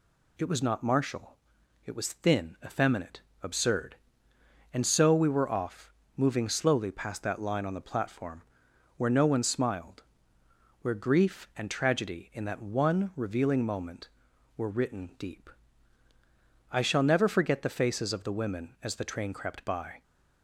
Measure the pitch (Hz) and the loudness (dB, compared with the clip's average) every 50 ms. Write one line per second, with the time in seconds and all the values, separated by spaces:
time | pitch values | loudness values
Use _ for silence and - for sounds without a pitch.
0 | _ _ _ _ _ _ _ - 160 165 175 120 131 123 110 - - 113 123 143 | _ _ _ _ _ _ _ -6 -2 -2 0 0 2 0 0 0 2 2 2 2
1 | 139 - - - - - - _ _ _ _ _ _ _ _ _ _ - 113 113 | 2 0 -8 -12 -14 -16 -20 _ _ _ _ _ _ _ _ _ _ -10 -8 -8
2 | 107 - - _ - 175 156 107 82 82 - _ - - - - 135 135 123 101 | -8 -8 -10 _ 4 4 4 4 2 -6 -14 _ -16 -10 0 2 4 4 4 2
3 | 82 - - - _ _ _ _ - 92 - - - 127 107 85 - - - _ | -2 -8 -16 -20 _ _ _ _ -12 -8 -4 0 2 2 2 0 -2 -8 -18 _
4 | _ _ _ _ _ _ _ _ _ _ _ _ _ _ - 123 123 - - - | _ _ _ _ _ _ _ _ _ _ _ _ _ _ -4 -2 0 0 4 6
5 | 156 156 160 160 160 151 139 139 139 - 113 98 90 87 - - - - _ _ | 6 6 6 6 4 4 4 2 0 2 0 -2 -2 -4 -10 -18 -20 -20 _ _
6 | _ _ _ - 135 139 120 127 113 107 - - - 160 151 120 107 98 - - | _ _ _ 2 2 2 2 2 -2 0 -2 0 2 4 2 4 0 -4 -6 -6
7 | - 107 101 - - 107 98 104 107 104 104 101 98 98 95 90 - - - 120 | -10 -8 -10 -6 -4 -4 -4 -2 -2 -2 -2 -2 -2 -4 -6 -8 -10 -4 -4 -4
8 | 107 - - - 95 85 82 82 - _ _ _ _ _ _ _ _ _ _ - | -4 -4 -8 -12 -12 -12 -12 -14 -20 _ _ _ _ _ _ _ _ _ _ -2
9 | 123 120 120 135 151 151 143 123 117 - - - 127 120 101 90 82 - - - | 0 2 4 4 4 4 4 2 2 0 0 0 0 0 0 -4 -8 -14 -20 -20
10 | _ _ _ _ _ _ _ _ _ _ _ _ _ _ _ _ - 123 117 104 | _ _ _ _ _ _ _ _ _ _ _ _ _ _ _ _ -4 -4 -4 -2
11 | - 123 139 170 196 185 - - - _ _ - 107 101 - - 135 131 127 - | 2 4 6 6 6 4 2 -8 -20 _ _ -10 -8 -6 -4 0 2 2 2 0
12 | 110 92 87 85 92 _ _ 113 107 104 101 - 117 101 104 127 143 156 165 185 | -2 -8 -8 -12 -12 _ _ -6 -6 -6 -6 -8 -10 -4 0 2 2 2 2 2
13 | 196 190 - 139 117 98 104 120 135 139 139 131 117 107 104 95 90 85 87 - | 0 -2 -4 -6 -4 -2 0 0 2 2 2 0 0 0 -2 -4 -6 -10 -12 -16
14 | - - _ _ _ _ _ _ _ _ _ - 113 107 101 117 127 123 - 98 | -20 -20 _ _ _ _ _ _ _ _ _ -6 -6 -2 0 -2 -2 -2 -4 -10
15 | 90 90 - _ - 92 - - _ - - _ _ _ _ _ _ _ _ _ | -10 -10 -10 _ -10 -10 -10 -12 _ -20 -20 _ _ _ _ _ _ _ _ _
16 | _ _ _ _ _ _ _ _ _ _ _ _ _ _ - 127 123 - - 147 | _ _ _ _ _ _ _ _ _ _ _ _ _ _ -2 0 0 2 2 2
17 | 135 143 160 175 220 208 - - 160 - 143 - - 127 - - 127 123 - - | 4 4 4 4 4 2 2 2 2 2 0 0 -2 -6 -2 0 0 0 0 -2
18 | 117 101 110 98 98 113 101 107 113 107 92 85 85 - - _ - 113 - - | -4 -4 -4 -6 -6 -6 -4 -4 -4 -4 -4 -6 -8 -14 -16 _ -10 -10 -6 -6
19 | - - - 113 104 98 92 - - 95 - - _ 104 92 87 82 - - - | -8 -8 -6 -6 -6 -6 -6 -6 -8 -8 -8 -6 _ -6 -4 -4 -6 -10 -14 -18
20 | _ _ _ _ _ _ _ _ | _ _ _ _ _ _ _ _